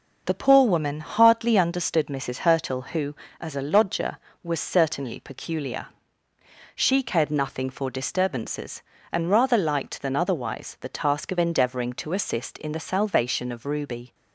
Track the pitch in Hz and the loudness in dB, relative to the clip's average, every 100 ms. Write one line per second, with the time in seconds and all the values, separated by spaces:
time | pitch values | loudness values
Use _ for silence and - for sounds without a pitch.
0 | _ _ - 175 - 269 247 170 151 151 | _ _ -4 0 6 6 6 2 0 -4
1 | - - 226 226 226 214 170 175 - 165 | -6 6 6 6 4 4 2 -2 0 0
2 | 143 139 - 123 170 165 - 131 127 165 | 0 -4 -6 0 4 4 2 -6 -4 -4
3 | 143 147 - - 165 139 143 196 214 - | -4 -8 -20 -12 -8 -6 2 4 2 -2
4 | - 139 _ _ 170 165 - 185 160 - | -4 -6 _ _ -4 -4 2 2 2 0
5 | 131 107 - - - 160 139 - - _ | -6 -8 -12 -12 -6 -4 -4 -6 -10 _
6 | _ _ _ _ _ - - - - 269 | _ _ _ _ _ -20 -20 -4 0 0
7 | 254 180 143 147 139 - 131 - 131 131 | 2 0 2 0 -2 -4 -6 -4 -4 -4
8 | 131 - 185 135 - - - - _ _ | -4 0 0 -2 -6 -8 -10 -14 _ _
9 | - 170 165 208 254 226 156 147 - - | -6 -4 2 2 4 2 2 -2 -4 -6
10 | 139 135 180 160 120 117 - - 131 - | -2 0 0 0 -2 -6 -10 -12 -12 -2
11 | 151 147 - 175 170 160 127 127 123 127 | 0 0 -2 0 2 2 2 2 -4 -4
12 | 151 196 - 117 - - 151 151 - 196 | -4 -4 -2 -4 -6 -8 -6 -6 -4 -2
13 | 208 147 120 - 123 120 139 151 147 120 | 2 0 0 -4 -4 -4 -4 -4 -4 -8
14 | 123 _ _ | -10 _ _